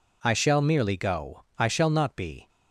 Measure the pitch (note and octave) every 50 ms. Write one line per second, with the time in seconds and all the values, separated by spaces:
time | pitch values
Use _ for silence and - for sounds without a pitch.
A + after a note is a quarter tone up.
0 | _ _ _ _ - A#2+ A2 - - D3 C#3+ D3 C#3+ D3 D#3+ D3+ A2+ G2 G2+ F#2
1 | - G2+ F2+ D#2+ D2 C2+ - - - _ _ - A#2 A2+ - - E3 D#3+ D#3 D#3
2 | D3+ B2+ _ - F#2+ D#2+ C#2 B1+ - _ _ _ _ _